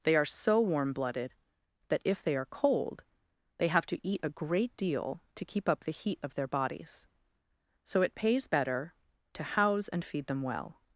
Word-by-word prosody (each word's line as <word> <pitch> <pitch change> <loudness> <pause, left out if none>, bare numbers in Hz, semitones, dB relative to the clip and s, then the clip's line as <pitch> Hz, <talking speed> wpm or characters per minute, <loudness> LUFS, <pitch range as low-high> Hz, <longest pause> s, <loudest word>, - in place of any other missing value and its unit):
They 160 +1 +6
are 150 -1 +6
so 215 +7 +3
warm 150 -11 +2
blooded 125 -1 -3 0.6
that - - +2
if 195 -1 +1
they 155 -4 +1
are 130 -1 -1
cold, 280 - +1 0.5
they 170 - +3
have 170 0 +4
to - - -3
eat 195 +2 -2
a 155 - 0
great 175 +10 -1
deal 160 -4 -2
to 205 -3 -5
keep 205 +2 -4
up 170 -4 +2
the 155 - -2
heat 195 +5 -4
of 145 -2 -7
their 140 -1 -1
bodies, 135 -1 -3 0.8
so 190 - +2
it - - +2
pays 235 +5 +2
better 135 +1 0 0.4
to - - -6
house 205 -1 +3
and 175 -1 -3
feed 145 -2 -5
them 135 -1 -2
well. 125 -2 -5
160 Hz, 190 wpm, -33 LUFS, 135-200 Hz, 0.8 s, They